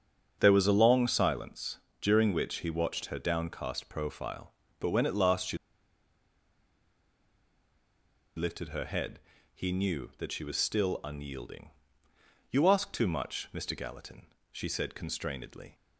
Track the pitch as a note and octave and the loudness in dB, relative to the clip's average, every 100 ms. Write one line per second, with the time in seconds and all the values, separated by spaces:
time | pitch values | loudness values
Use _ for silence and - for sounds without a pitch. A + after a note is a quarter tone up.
0 | _ _ _ _ G2+ G2 F#2+ G2+ A2+ B2+ | _ _ _ _ 6 8 6 6 6 6
1 | B2 - F2 B1+ A1 - - - _ _ | 2 2 2 2 -6 -10 -12 -12 _ _
2 | G#2 G#2+ A2 F2 C2+ - E2+ D#2+ E2 - | 4 6 6 2 0 -2 -4 0 -2 -2
3 | - C#2+ E2+ E2+ E2 - C2 - - D#2 | -8 -4 -2 0 -2 -4 -6 -6 -8 -6
4 | D2+ - A1+ G1+ - _ _ _ F2+ G2+ | -6 -4 -8 -8 -14 _ _ _ 0 2
5 | A#2+ F#2+ F#2 F#2 - - _ _ _ _ | 2 2 2 2 -2 -8 _ _ _ _
6 | _ _ _ _ _ _ _ _ _ _ | _ _ _ _ _ _ _ _ _ _
7 | _ _ _ _ _ _ _ _ _ _ | _ _ _ _ _ _ _ _ _ _
8 | _ _ _ - E2+ - E2 D#2 C2+ F2+ | _ _ _ -4 -4 -4 -6 -6 -4 -4
9 | A#1 G#1+ _ - _ - F#2 F#2 G2 D#2 | -4 -10 _ -20 _ -4 -2 0 0 0
10 | A#1 - D#2+ - C#2+ C#2+ - A2 F#2+ F2+ | -6 -8 -8 -6 -4 -4 -2 0 0 -2
11 | D2 D2 C#2+ C2+ A#1+ G1+ G1+ _ _ _ | -6 -8 -8 -8 -10 -12 -16 _ _ _
12 | _ _ _ _ _ C#3 E3+ G3 - - | _ _ _ _ _ 2 4 4 0 0
13 | G#2 D2 - - - F2+ - - B1 C2 | 0 0 -4 -8 -8 -8 -8 -6 -8 -10
14 | - - - _ _ - F2 - - - | -14 -18 -20 _ _ -8 -6 -4 -4 -4
15 | E2 - D#2+ C#2 A#1 - G1+ _ _ | -8 -4 -6 -6 -10 -14 -16 _ _